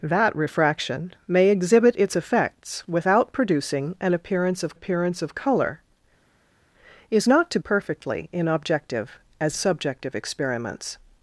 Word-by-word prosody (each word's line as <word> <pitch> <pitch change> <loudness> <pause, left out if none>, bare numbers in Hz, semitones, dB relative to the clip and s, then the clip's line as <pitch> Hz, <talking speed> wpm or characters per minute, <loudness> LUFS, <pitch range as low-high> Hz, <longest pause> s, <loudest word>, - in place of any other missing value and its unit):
That 185 +8 +2
refraction 155 +3 -1
may 185 +2 +5
exhibit 230 +5 +5
its 200 -2 +1
effects 205 +6 -1
without 185 +7 +3
producing 150 - -1
an 180 -1 +2
appearance 180 0 -2
of 165 -1 -5
appearance 175 0 -3
of 160 -1 -6
colour, 275 -2 0 1.3
is 215 0 +3
not 315 +8 +5
to - - +1
perfectly 165 -5 -3
in 175 -2 -2
objective 150 -7 -3 0.2
as 155 -1 -1
subjective 145 -8 -2
experiments. 125 -6 -5
175 Hz, 125 wpm, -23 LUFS, 155-195 Hz, 1.3 s, may